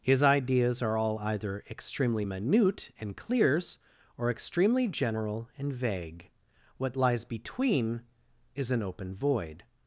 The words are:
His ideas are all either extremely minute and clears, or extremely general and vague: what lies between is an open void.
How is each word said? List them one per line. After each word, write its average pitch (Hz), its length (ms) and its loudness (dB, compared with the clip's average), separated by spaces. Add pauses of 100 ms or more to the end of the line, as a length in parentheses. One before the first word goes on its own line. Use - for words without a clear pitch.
His 135 220 4
ideas 127 580 2
are 110 160 2
all 110 220 0
either 104 520 -4
extremely 113 560 -2
minute 135 760 2
and 101 160 -6
clears, 180 640 0 (360)
or 120 140 0
extremely 226 580 2
general 110 720 -2
and 139 160 -4
vague: 92 560 -4 (480)
what 131 180 -2
lies 123 300 2
between 120 760 0 (520)
is 127 160 -4
an 120 120 2
open 95 340 -6
void. 95 480 -2 (220)